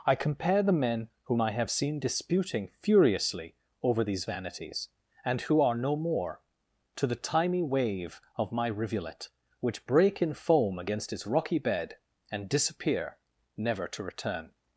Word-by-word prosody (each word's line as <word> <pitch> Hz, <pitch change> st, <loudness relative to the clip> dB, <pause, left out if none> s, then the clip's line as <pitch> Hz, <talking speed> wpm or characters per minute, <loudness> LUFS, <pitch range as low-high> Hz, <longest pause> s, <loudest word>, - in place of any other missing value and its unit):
I 135 Hz, -, +6 dB
compare 165 Hz, +8 st, +2 dB
the 200 Hz, -, +4 dB
men 115 Hz, -, +1 dB
whom 120 Hz, -3 st, +1 dB
I 110 Hz, -1 st, +2 dB
have 115 Hz, +2 st, -1 dB
seen 145 Hz, +1 st, 0 dB
disputing 135 Hz, -, -1 dB
furiously 95 Hz, -, +4 dB, 0.3 s
over 120 Hz, -2 st, +3 dB
these 95 Hz, -3 st, -3 dB
vanities, 90 Hz, -1 st, -6 dB, 0.4 s
and 125 Hz, 0 st, 0 dB
who 155 Hz, -1 st, +4 dB
are 120 Hz, -4 st, +4 dB
no 135 Hz, +5 st, 0 dB
more, 160 Hz, -, -2 dB, 0.5 s
to -, -, +1 dB
the 120 Hz, -2 st, -1 dB
tiny 175 Hz, +3 st, +1 dB
wave 120 Hz, -, -1 dB
of -, -, -2 dB
my 120 Hz, 0 st, 0 dB
rivulet, 110 Hz, 0 st, -4 dB, 0.3 s
which -, -, -3 dB
break 180 Hz, +9 st, +5 dB
in 160 Hz, -3 st, +2 dB
foam 105 Hz, -, +3 dB
against 105 Hz, +4 st, -4 dB
its -, -, -6 dB
rocky -, -, +1 dB
bed, -, -, -2 dB, 0.4 s
and 100 Hz, -2 st, -5 dB
disappear, 145 Hz, +4 st, 0 dB, 0.4 s
never 105 Hz, -6 st, -2 dB
to -, -, -7 dB
return. -, -, -6 dB
125 Hz, 155 wpm, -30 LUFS, 105-155 Hz, 0.5 s, I